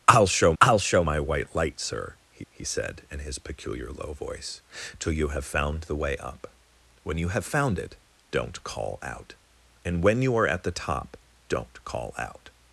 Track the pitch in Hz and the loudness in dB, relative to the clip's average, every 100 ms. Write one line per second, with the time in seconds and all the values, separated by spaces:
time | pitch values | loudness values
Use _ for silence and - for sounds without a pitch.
0 | - 120 98 - 87 82 127 107 - 95 | 8 8 6 6 4 8 6 6 6 4
1 | 82 76 73 76 - 82 80 - - 57 | 4 0 0 -2 -2 -2 -2 -2 -6 -6
2 | 50 - _ - - - - - - - | -8 -14 _ -18 -18 -10 -6 -4 -6 -10
3 | - 71 73 65 - 69 - 60 60 67 | -12 -10 -8 -10 -12 -10 -8 -8 -10 -10
4 | - 73 - - - - _ - - - | -10 -10 -10 -10 -12 -14 _ -14 -14 -6
5 | - 78 73 69 67 78 73 80 80 76 | -2 0 0 -2 -2 -2 0 -2 -4 -4
6 | 73 69 64 - - _ _ _ _ _ | -2 -4 -8 -12 -18 _ _ _ _ _
7 | 90 82 87 107 - 151 143 92 - - | -6 -2 -2 -2 -2 0 0 -2 -6 -16
8 | _ _ _ 65 60 - - - 52 - | _ _ _ -4 -4 -8 -10 -6 -6 -6
9 | 67 57 - - _ _ _ _ 87 87 | -10 -12 -16 -20 _ _ _ _ -4 4
10 | 92 117 131 113 90 87 - - - 67 | 4 4 2 4 2 2 -2 -4 -4 -4
11 | - - _ _ _ 60 57 - - 58 | -6 -16 _ _ _ -4 -4 -14 -10 -8
12 | 58 - 57 - - _ _ | -8 -8 -10 -12 -20 _ _